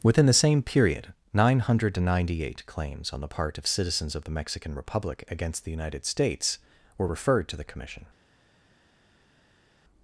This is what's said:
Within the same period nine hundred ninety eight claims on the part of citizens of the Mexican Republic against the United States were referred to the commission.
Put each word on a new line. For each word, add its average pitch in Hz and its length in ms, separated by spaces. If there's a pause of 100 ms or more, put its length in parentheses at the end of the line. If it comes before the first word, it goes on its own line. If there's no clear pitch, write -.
Within 143 220
the 131 80
same 151 300
period 90 500 (180)
nine 120 280
hundred 110 420
ninety 90 340
eight 73 300
claims 71 480
on 67 80
the 73 60
part 78 320
of - 100
citizens 82 480
of 78 80
the 80 80
Mexican 78 420
Republic 78 540
against 82 380
the 82 60
United 78 340
States - 520 (400)
were 95 100
referred 90 440
to - 80
the 76 80
commission. - 400 (2000)